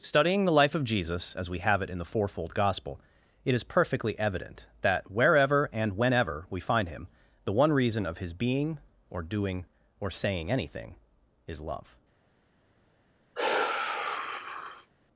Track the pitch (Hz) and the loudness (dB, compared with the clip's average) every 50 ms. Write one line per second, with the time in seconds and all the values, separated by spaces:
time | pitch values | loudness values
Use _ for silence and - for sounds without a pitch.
0 | - - - 151 151 170 190 202 196 180 160 147 143 147 - 165 139 110 113 101 | -6 2 2 4 4 4 2 2 2 6 6 6 6 6 4 -2 0 2 0 0
1 | 85 80 85 90 - - - - 92 87 90 87 - 107 101 95 95 - 92 87 | 0 0 -2 -4 -4 -6 -6 -6 -4 -4 -4 0 4 4 4 4 2 -2 -4 -8
2 | 85 - - 113 101 101 - - 82 80 - 107 101 98 95 - - 76 69 - | -8 -2 0 0 0 0 -2 -6 -8 -4 0 2 2 2 2 -2 -6 -8 -10 -10
3 | - _ _ _ _ _ _ _ _ 143 127 117 - - - 185 160 - - 120 | -16 _ _ _ _ _ _ _ _ 0 0 0 -2 0 2 2 2 2 0 -2
4 | - 110 98 - 107 107 95 90 - - - - - _ _ - - 101 92 82 | -2 -4 -2 0 -2 0 0 -2 -6 -8 -14 -18 -20 _ _ -2 0 2 2 2
5 | - - 95 107 127 160 165 143 135 135 143 143 143 - - 113 110 107 92 95 | -2 -4 0 2 4 6 6 6 6 6 4 2 2 0 -2 -2 -2 -2 0 0
6 | 120 127 123 123 117 85 73 76 87 - 98 90 - - 120 113 101 85 73 - | 2 4 4 4 2 2 -2 -8 -8 -6 -6 -6 0 2 2 2 2 0 -6 -12
7 | 95 - _ _ _ _ _ _ _ 110 95 110 143 160 151 135 127 117 107 113 | -14 -14 _ _ _ _ _ _ _ -2 2 4 4 4 4 4 2 2 0 0
8 | 98 82 87 - 92 87 85 87 117 123 127 139 147 156 165 147 - _ _ _ | -2 -2 -4 -6 -8 -8 -6 -4 -2 0 0 0 -2 -4 -6 -8 -14 _ _ _
9 | _ _ - 90 82 82 107 104 101 95 90 90 90 _ _ _ _ _ _ _ | _ _ -8 -8 -6 -4 -2 -2 0 0 -2 -4 -6 _ _ _ _ _ _ _
10 | 104 95 - - - 104 98 87 80 87 123 135 82 - - 62 57 55 - - | -8 -4 -4 -2 0 0 0 -2 -2 -2 -2 -2 -2 -6 -8 -12 -12 -12 -18 -20
11 | _ _ _ _ _ _ _ _ _ - 82 71 76 80 67 - - - - _ | _ _ _ _ _ _ _ _ _ -12 -12 -10 -8 -8 -8 -8 -10 -18 -20 _
12 | _ _ _ _ _ _ _ _ _ _ _ _ _ _ _ _ _ _ _ _ | _ _ _ _ _ _ _ _ _ _ _ _ _ _ _ _ _ _ _ _
13 | _ _ _ _ _ _ _ - - - - - - - - - - - - - | _ _ _ _ _ _ _ -2 -2 0 0 0 0 -2 -2 -4 -4 -4 -4 -4
14 | - - - - - - - - - - - - - - - - - _ _ _ | -4 -6 -6 -6 -8 -8 -10 -10 -10 -12 -12 -12 -14 -14 -16 -18 -20 _ _ _
15 | _ _ _ | _ _ _